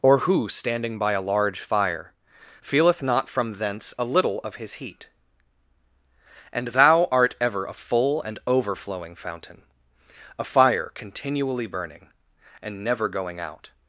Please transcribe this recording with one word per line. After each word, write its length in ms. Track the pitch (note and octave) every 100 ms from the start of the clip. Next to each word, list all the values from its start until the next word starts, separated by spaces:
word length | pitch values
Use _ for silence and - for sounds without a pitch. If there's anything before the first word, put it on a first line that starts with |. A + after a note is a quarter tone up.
Or 180 | C3+ C3+
who 300 | E3+ F3+ G#2+
standing 480 | - A#2+ A#2 A#2 A2
by 160 | G#2
a 80 | G2+
large 380 | F#2+ G#2 G#2 F#2
fire, 540 | - G#2+ G2 E2 E2 _ _ - - -
feeleth 420 | - C#3+ E3+ E3+
not 260 | C3 B2 -
from 260 | - A#2
thence 380 | G2+ G#2+ G2+ - -
a 80 |
little 340 | A#2+ D3+ C3 G2+
of 160 | G#2+
his 200 | - A2
heat? 340 | - B2 E2+ - _ _ _ _ _ _ _ _ _ _ _ _ - -
And 160 | A#2+ B2
Thou 380 | A#2+ C#3+ E3 F3
art 240 | B2+ B2 -
ever 240 | A#2+ G2+
a 80 | F#2+
full 480 | - - A#2+ C3+ D3+
and 180 | G#2+ G#2+ -
overflowing 680 | C3 G#2 F#2+ - F#2 E2
fountain, 480 | E2+ F2+ E2+ - - _ _ _ _ _ - - -
a 60 |
fire 500 | A#2+ C#3 C3 G2 E2
continually 720 | - G#2 - C#3+ C#3+ C#3 B2 A2
burning, 420 | F#2+ E2 D#2 - _ _ _ - -
and 220 | G#2+ G2
never 240 | G#2+ A#2+ G#2+
going 320 | G2 F#2 F2
out. 320 | E2 D#2+ - _